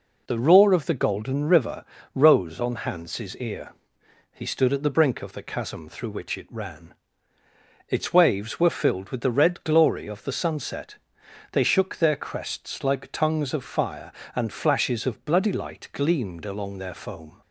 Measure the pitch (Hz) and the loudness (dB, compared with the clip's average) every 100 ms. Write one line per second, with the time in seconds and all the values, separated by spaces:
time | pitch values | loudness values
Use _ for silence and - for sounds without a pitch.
0 | _ _ - 117 135 185 208 180 - 135 | _ _ -6 0 6 8 8 4 0 0
1 | 120 101 110 139 147 170 101 71 - - | 0 -2 -2 -2 4 4 4 -10 -14 -20
2 | - 131 151 131 85 - 120 120 135 87 | -10 6 8 8 2 -4 -4 -2 -4 -6
3 | 85 - 98 - 117 90 69 - _ _ | -8 -8 -10 -8 -8 -8 -10 -16 _ _
4 | _ _ _ _ 113 - 127 139 147 139 | _ _ _ _ -10 0 2 2 0 2
5 | 151 123 98 - - - 104 92 78 - | 2 0 -8 -10 -8 -6 -6 -10 -12 -8
6 | 113 101 90 - - 110 98 78 82 _ | -8 -6 -8 -10 -10 -10 -10 -12 -20 _
7 | _ _ _ _ _ _ _ _ _ 127 | _ _ _ _ _ _ _ _ _ -4
8 | - 175 160 101 107 - 170 - 143 95 | 2 4 6 2 -6 0 0 2 0 0
9 | 98 123 131 120 165 175 - 156 151 90 | -6 -2 0 2 2 0 2 4 4 2
10 | 82 104 - - 170 156 - 80 - - | -8 -8 -8 -4 -2 -4 -6 -8 -10 -20
11 | _ _ - - - 143 127 - 190 - | _ _ -20 -20 -2 0 2 2 0 2
12 | 160 147 - - - - - - 135 139 | 2 2 -6 -8 -8 -10 -12 -4 -2 -2
13 | - - 156 156 143 147 - - 113 76 | -4 0 0 2 -2 -4 -4 -2 -2 -4
14 | 82 - - - 110 - 156 131 - 120 | -14 -16 -8 -4 -4 0 0 2 0 -2
15 | 127 104 - 170 196 127 78 78 - - | -4 -6 0 0 2 -2 -6 -12 -14 -4
16 | 147 165 101 85 104 101 101 98 92 - | 0 0 -2 -6 -8 -6 -6 -6 -8 -8
17 | - 92 80 - _ | -10 -10 -14 -20 _